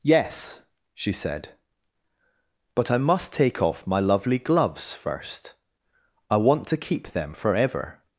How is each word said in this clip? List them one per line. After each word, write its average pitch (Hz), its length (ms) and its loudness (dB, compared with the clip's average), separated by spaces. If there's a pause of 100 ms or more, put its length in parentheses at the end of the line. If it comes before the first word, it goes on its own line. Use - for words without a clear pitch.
"Yes," - 580 2 (320)
she - 180 -4
said. 76 380 -4 (1300)
"But 120 140 0
I 120 80 2
must 156 360 0
take 131 280 0
off 85 240 0
my 92 140 0
lovely 101 400 2
gloves 139 540 0
first. - 600 -8 (760)
I 107 80 4
want 110 300 2
to 160 100 0
keep - 320 -6
them 76 240 -6
forever." 101 680 -2 (180)